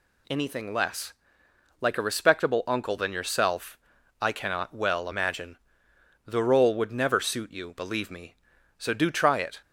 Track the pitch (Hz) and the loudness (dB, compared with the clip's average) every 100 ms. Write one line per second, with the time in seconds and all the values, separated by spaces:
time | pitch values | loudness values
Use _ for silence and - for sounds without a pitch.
0 | _ _ _ 143 139 123 107 110 92 - | _ _ _ -4 -2 -4 -4 0 0 -2
1 | - - _ _ _ _ _ _ 120 117 | -12 -16 _ _ _ _ _ _ 0 0
2 | 107 - 165 160 147 120 - 123 113 101 | -2 4 4 6 2 0 0 -2 -2 -2
3 | 98 92 90 - 101 87 - - _ _ | -2 -2 -4 2 2 0 -8 -20 _ _
4 | _ _ 107 107 104 90 92 110 104 87 | _ _ -4 -2 -4 -4 -6 -2 0 0
5 | 87 95 92 90 87 87 _ _ _ _ | -2 -2 -2 -2 -14 -16 _ _ _ _
6 | _ _ - 117 117 131 120 110 107 120 | _ _ -4 0 4 6 6 4 -2 0
7 | 131 107 - 123 107 95 87 87 92 110 | 0 2 0 -6 -8 -10 -12 -10 -4 -4
8 | 101 90 87 _ _ _ _ _ - 110 | -6 -12 -16 _ _ _ _ _ -6 0
9 | 165 - 151 127 85 - _ | 0 4 4 2 -4 -10 _